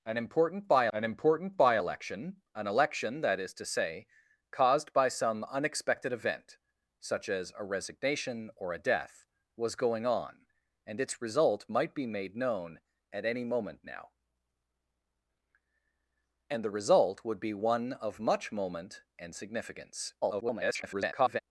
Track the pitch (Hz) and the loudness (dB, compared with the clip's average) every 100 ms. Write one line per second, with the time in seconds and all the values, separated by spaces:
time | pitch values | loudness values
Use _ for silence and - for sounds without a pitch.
0 | - 113 117 160 165 196 202 139 120 107 | -4 -4 0 2 2 0 4 6 6 2
1 | 113 110 156 160 190 196 127 113 87 73 | -2 2 2 2 -2 4 6 6 2 -4
2 | - 95 165 196 _ 107 104 107 151 - | -8 -8 -8 -12 _ -6 2 4 4 2
3 | 107 143 127 95 92 - 107 - 90 82 | -4 -2 0 0 -4 -8 -6 -2 -2 -4
4 | 110 _ _ _ _ - 127 147 - 139 | -14 _ _ _ _ 2 4 4 2 2
5 | 131 - 117 107 107 139 147 - - 117 | 2 2 0 0 -4 -2 -2 -2 -2 -2
6 | 131 120 110 71 - - _ _ _ _ | -2 -2 -2 -4 -10 -20 _ _ _ _
7 | - 104 - 95 90 - 98 98 - - | -4 -4 -2 -2 -4 -10 -4 -4 -6 -4
8 | 135 143 - 113 110 - 92 85 127 98 | -2 -2 -4 -8 -10 -8 -6 -2 2 2
9 | 65 - _ _ _ - 117 - 120 113 | 0 -16 _ _ _ -4 -4 0 0 2
10 | 120 110 69 - _ _ _ _ - 107 | 0 0 -2 -12 _ _ _ _ -10 -6
11 | 131 - 117 120 151 104 - 110 165 - | -4 -4 -2 4 4 2 0 -2 0 -4
12 | 123 104 95 107 127 104 85 80 _ _ | -4 -4 -6 -4 -2 -2 -6 -14 _ _
13 | _ 101 110 123 120 120 98 69 - 50 | _ -4 -2 -2 -2 -2 -2 -10 -14 -14
14 | 50 _ _ _ _ _ _ _ _ _ | -14 _ _ _ _ _ _ _ _ _
15 | _ _ _ _ _ _ _ _ _ _ | _ _ _ _ _ _ _ _ _ _
16 | _ _ _ _ _ 117 107 104 104 180 | _ _ _ _ _ -2 0 -2 6 6
17 | 95 98 113 101 110 101 110 117 123 135 | 6 2 -4 -4 -4 0 2 2 0 -4
18 | 110 98 117 208 - 107 92 87 85 - | -6 -2 0 0 -2 -4 -4 -4 -10 -18
19 | _ - 87 85 104 113 - - - - | _ -16 -14 -12 -8 -8 -8 -14 -14 -12
20 | - _ 104 101 113 110 - - - 98 | -12 _ -2 -2 -2 -2 -2 -4 -6 -4
21 | 98 - 127 117 _ | -4 2 2 2 _